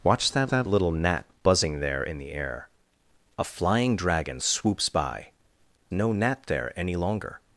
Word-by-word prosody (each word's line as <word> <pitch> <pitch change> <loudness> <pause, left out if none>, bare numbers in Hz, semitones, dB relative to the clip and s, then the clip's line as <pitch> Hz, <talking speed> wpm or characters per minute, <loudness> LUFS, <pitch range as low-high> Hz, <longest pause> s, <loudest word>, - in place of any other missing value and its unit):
Watch - - +4
that 135 -1 +1
that 130 0 +1
little 95 -4 +2
gnat 85 +1 0 0.2
buzzing 80 -5 +4
there 70 -2 -1
in 80 -4 -6
the 70 0 -12
air. 70 -2 -7 0.7
A - - 0
flying 115 +6 +1
dragon 80 -8 -1
swoops 105 +6 +2
by - - -3 0.6
no 105 +5 +1
gnat 125 +6 0
there - - -2
any 90 0 -3
longer. 100 +4 -3
90 Hz, 160 wpm, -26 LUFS, 80-110 Hz, 0.7 s, Watch